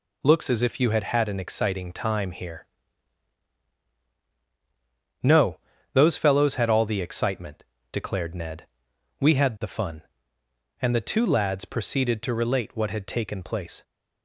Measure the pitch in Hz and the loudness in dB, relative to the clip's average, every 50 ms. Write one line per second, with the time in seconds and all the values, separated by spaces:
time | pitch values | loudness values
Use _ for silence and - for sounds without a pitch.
0 | _ _ _ _ - 139 160 160 - - 123 107 120 117 - - 127 113 107 110 | _ _ _ _ 4 4 4 6 4 0 2 2 2 -2 0 0 0 2 2 0
1 | 101 - - 120 113 107 98 98 92 - - - 117 101 92 92 90 87 - - | 0 0 0 0 0 0 -2 -4 -4 -2 -2 0 0 0 0 -2 -6 -6 -8 -4
2 | - 110 110 107 101 92 85 - 90 85 82 80 - _ _ _ _ _ _ _ | -2 -2 0 0 -2 -4 -6 -6 -8 -8 -10 -12 -16 _ _ _ _ _ _ _
3 | _ _ _ _ _ _ _ _ _ _ _ _ _ _ _ _ _ _ _ _ | _ _ _ _ _ _ _ _ _ _ _ _ _ _ _ _ _ _ _ _
4 | _ _ _ _ _ _ _ _ _ _ _ _ _ _ _ _ _ _ _ _ | _ _ _ _ _ _ _ _ _ _ _ _ _ _ _ _ _ _ _ _
5 | _ _ _ _ - 131 156 160 120 95 82 _ _ _ _ _ _ _ _ 131 | _ _ _ _ 2 4 6 6 4 2 -2 _ _ _ _ _ _ _ _ 4
6 | 143 165 160 - - 151 139 143 147 143 - - 120 113 110 110 113 104 110 98 | 4 4 2 2 2 4 4 4 2 2 2 0 2 2 4 2 2 0 -2 -2
7 | 90 - - - - 101 98 - 90 78 71 _ - _ _ _ _ _ - 101 | -2 -2 0 0 0 0 -2 -4 -10 -12 -12 _ -20 _ _ _ _ _ -6 -6
8 | - - - 95 85 85 82 85 82 80 80 80 - _ _ _ _ _ _ _ | -4 -4 -4 -4 -4 -4 -6 -6 -6 -6 -8 -10 -14 _ _ _ _ _ _ _
9 | _ _ _ _ 131 151 156 127 143 131 113 - - - - - 101 85 80 80 | _ _ _ _ 2 2 4 4 2 0 0 -4 -8 -6 -4 -4 -4 -4 -4 -8
10 | _ _ _ _ _ _ _ _ _ _ _ _ _ _ _ _ - 120 120 117 | _ _ _ _ _ _ _ _ _ _ _ _ _ _ _ _ -2 0 0 0
11 | - - - 214 240 208 143 110 104 98 98 95 - _ - 120 - - - 139 | -2 0 0 0 2 2 2 2 2 0 -2 -6 -8 _ -4 -4 -2 0 0 0
12 | 131 120 117 107 - - 120 113 117 117 131 131 110 - - 113 107 101 101 107 | 0 0 -2 -2 -2 -4 -2 -2 0 0 0 -2 -2 -4 -4 -4 -4 -2 -2 -6
13 | 101 - - 120 107 - 107 95 90 - - 101 87 - - - _ _ _ _ | -6 -4 -4 -4 -4 -4 -6 -8 -6 -6 -6 -6 -6 -8 -10 -12 _ _ _ _
14 | _ _ _ _ | _ _ _ _